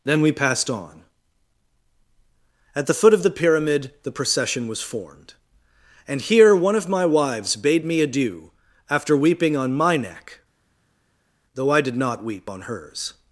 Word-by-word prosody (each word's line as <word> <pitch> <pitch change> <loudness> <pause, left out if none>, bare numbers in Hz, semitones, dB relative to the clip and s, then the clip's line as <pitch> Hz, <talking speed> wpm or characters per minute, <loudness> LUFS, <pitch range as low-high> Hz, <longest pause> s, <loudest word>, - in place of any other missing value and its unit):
Then 150 +3 +1
we 155 0 +4
passed 140 -4 0
on. - - -9 1.7
At 145 0 -4
the 165 - +2
foot 220 +6 +6
of 210 -3 +3
the 200 - +4
pyramid 155 -5 0
the - - -8
procession 130 -3 -2
was 110 -1 -7
formed, - - -12 0.7
and 140 -1 -5
here 220 -2 +7
one 195 +3 +1
of 210 -4 -3
my 190 -2 0
wives 135 - 0
bade 150 +9 0
me 165 -1 -1
adieu 125 - -3 0.4
after 145 +1 +1
weeping 160 +1 +2
on 130 -2 -3
my 160 +4 +2
neck, 125 - -12 1.2
though 135 +2 -2
I 150 +1 +5
did 130 -4 -5
not 120 -4 -4
weep 105 -3 -10
on 95 -2 -13
hers. - - -10
145 Hz, 160 wpm, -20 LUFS, 130-165 Hz, 1.7 s, here